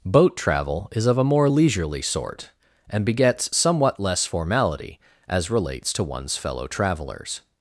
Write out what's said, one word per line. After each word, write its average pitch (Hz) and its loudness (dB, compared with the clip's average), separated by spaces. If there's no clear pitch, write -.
Boat 156 6
travel 73 -2
is 113 -2
of 123 4
a 131 2
more 143 4
leisurely 98 2
sort - -6
and 107 -2
begets 123 2
somewhat 156 2
less 95 0
formality 87 -2
as 90 -2
relates 80 -2
to 107 -2
one's 67 -6
fellow 64 -6
travelers. 80 -4